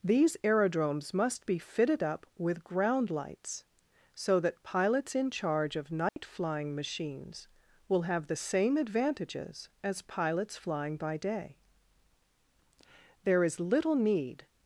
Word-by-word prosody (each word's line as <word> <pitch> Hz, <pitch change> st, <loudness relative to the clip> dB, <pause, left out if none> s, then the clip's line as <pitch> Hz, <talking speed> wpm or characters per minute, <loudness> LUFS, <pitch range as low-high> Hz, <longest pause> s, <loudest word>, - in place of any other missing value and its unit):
These 265 Hz, -, +6 dB
aerodromes 165 Hz, -9 st, +3 dB
must 225 Hz, +7 st, +1 dB
be 190 Hz, -4 st, 0 dB
fitted 235 Hz, -, +2 dB
up 155 Hz, -, -2 dB
with 175 Hz, -1 st, -2 dB
ground 215 Hz, +4 st, +1 dB
lights 150 Hz, -3 st, -6 dB, 0.5 s
so 190 Hz, -2 st, +3 dB
that 170 Hz, -1 st, -2 dB
pilots 215 Hz, +10 st, +1 dB
in 265 Hz, 0 st, +2 dB
charge 155 Hz, -, -1 dB
of 155 Hz, 0 st, -6 dB
night 165 Hz, +1 st, -2 dB
flying 150 Hz, -4 st, -4 dB
machines 145 Hz, 0 st, -6 dB, 0.4 s
will 185 Hz, -3 st, +3 dB
have 170 Hz, -3 st, -1 dB
the 160 Hz, -, -1 dB
same 205 Hz, -, +2 dB
advantages 265 Hz, +1 st, -2 dB
as 195 Hz, -1 st, -2 dB
pilots 175 Hz, +4 st, -2 dB
flying 150 Hz, -2 st, -4 dB
by 155 Hz, 0 st, -3 dB
day. 200 Hz, +7 st, -5 dB, 1.7 s
There 180 Hz, -2 st, +5 dB
is 165 Hz, -1 st, 0 dB
little 295 Hz, -, +3 dB
need 205 Hz, -, +1 dB
180 Hz, 130 wpm, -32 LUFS, 155-215 Hz, 1.7 s, These